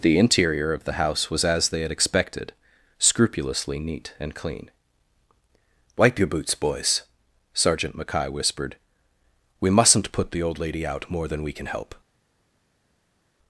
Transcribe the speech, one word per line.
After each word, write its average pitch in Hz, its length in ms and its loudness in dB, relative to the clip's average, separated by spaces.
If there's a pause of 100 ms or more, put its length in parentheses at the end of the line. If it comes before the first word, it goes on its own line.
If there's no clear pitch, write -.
The 80 160 6
interior 80 560 4
of 73 120 -8
the 73 80 -4
house 78 360 -2
was 80 160 -2
as 85 240 2
they 82 120 -2
had 80 100 -4
expected, - 600 0 (440)
scrupulously 69 800 2
neat 78 420 -8
and 76 140 -6
clean. - 380 -10 (1200)
"Wipe 120 220 4
your 98 100 2
boots, 76 280 -4
boys," - 480 -2 (500)
Sergeant 80 420 0
Mackay 73 340 -4
whispered. 67 480 -4 (840)
"We 95 100 2
mustn't 107 420 4
put - 200 -4
the 87 100 -4
old 82 160 -2
lady 80 300 -6
out 69 240 -8
more 82 160 -4
than 76 160 -6
we 76 100 -6
can - 140 -10
help." - 300 -10 (1500)